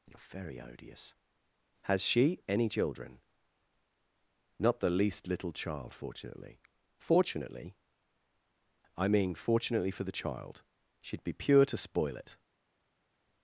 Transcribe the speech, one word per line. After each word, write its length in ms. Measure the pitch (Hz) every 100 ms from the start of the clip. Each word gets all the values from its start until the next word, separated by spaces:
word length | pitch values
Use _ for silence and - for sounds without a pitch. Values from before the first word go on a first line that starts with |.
| -
"You're 100 | -
very 420 | - 92 90 62
odious. 540 | 60 60 - - - _ _ _ _ _ _ _
Has 200 | - 98
she 360 | - 117 143 180 -
any 220 | 104 113
children?" 520 | 110 82 62 62 64 _ _ _ _ _ _ _ _ _ _ _ _ _ -
"Not 200 | 107 -
the 100 | 92
least 380 | 90 104 - 90
little 260 | 90 87
child 400 | - - 73 62
fortunately." 680 | - 69 - - 50 50 57 _ _ _ _
"Fortunately?" 760 | - 170 180 - 64 60 78 - _ _ _ _ _ _ _ _ _ _ _
"I 120 | - 98
mean 280 | 104 95
fortunately 560 | 85 - 117 - 117 92
for 120 | -
the 80 | 92
child. 520 | - - 60 50 50 _ _ _ _
She'd 220 | - 85
be 100 | 87
pure 320 | 80 - 139
to 120 | 139 -
spoil 380 | - 87 73
it." 220 | 60 - - _ _ _ _ _ _ _ _ _ _